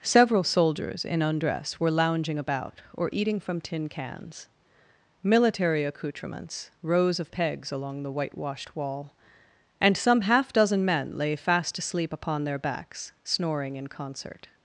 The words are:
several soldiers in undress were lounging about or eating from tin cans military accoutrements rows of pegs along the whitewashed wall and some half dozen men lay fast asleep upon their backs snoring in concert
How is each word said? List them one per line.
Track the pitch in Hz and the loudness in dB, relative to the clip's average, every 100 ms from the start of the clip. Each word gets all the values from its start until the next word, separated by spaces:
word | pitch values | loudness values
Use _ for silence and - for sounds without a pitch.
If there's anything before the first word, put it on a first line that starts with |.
several | - 240 240 220 | 6 6 6 4
soldiers | 175 - 165 151 80 - | 4 4 4 2 -6 -6
in | - 165 | -4 0
undress | 156 156 156 85 147 - | 0 0 0 -2 -6 -2
were | 165 | 0
lounging | 160 165 165 156 151 | 2 2 0 -2 -2
about | 143 135 101 - - | -2 -4 -4 -12 -16
or | - 175 | -4 -4
eating | - 208 214 | 0 0 -2
from | - 175 | -2 -6
tin | - 160 156 | -4 -6 -6
cans | - 127 - 170 - - _ _ _ _ _ _ _ | -6 -8 -10 -12 -16 -18 _ _ _ _ _ _ _
military | 190 226 233 202 175 156 | 4 4 4 2 0 2
accoutrements | 143 - 151 - - - 165 - - _ | 0 -2 -8 -6 -10 -10 -10 -12 -14 _
rows | 160 175 180 175 | 0 2 4 0
of | 165 | -4
pegs | - 165 147 - | -2 -2 -2 -6
along | 139 139 139 | -6 -6 -6
the | 139 | -4
whitewashed | 139 143 - 147 139 - | -4 -4 -4 -6 -6 -10
wall | 160 139 139 143 _ _ _ _ _ _ _ | -6 -4 -6 -10 _ _ _ _ _ _ _
and | 196 196 | 4 4
some | 247 240 | 4 4
half | 196 240 269 | 6 2 4
dozen | 220 208 202 190 | 4 4 4 2
men | 160 135 135 | 0 -2 -2
lay | 147 | -2
fast | 151 - 175 160 - | 0 2 0 0 -6
asleep | - 175 165 | -4 -2 -2
upon | 156 - 151 | -4 -4 -2
their | 147 139 | -2 -2
backs | 143 127 - - - _ | -2 -4 -8 -14 -14 _
snoring | - - 170 151 135 135 | -6 -2 0 -2 -4 -6
in | 139 | -10
concert | - 139 135 - - - _ | -8 -8 -8 -12 -14 -18 _